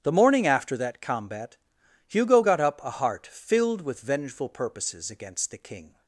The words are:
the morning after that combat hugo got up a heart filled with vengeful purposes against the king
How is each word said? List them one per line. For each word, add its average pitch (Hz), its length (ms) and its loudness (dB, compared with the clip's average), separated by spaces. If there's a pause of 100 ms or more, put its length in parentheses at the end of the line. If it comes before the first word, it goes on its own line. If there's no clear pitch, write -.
the 147 80 0
morning 233 360 6
after 135 300 0
that 120 220 -8
combat 107 580 -8 (500)
hugo 233 340 4
got 196 220 4
up 147 240 2
a 127 60 -6
heart 113 360 -4
filled 226 540 0
with 139 180 -6
vengeful 139 480 -4
purposes 104 640 -8
against 98 400 -8
the 104 60 -16
king 85 340 -16 (160)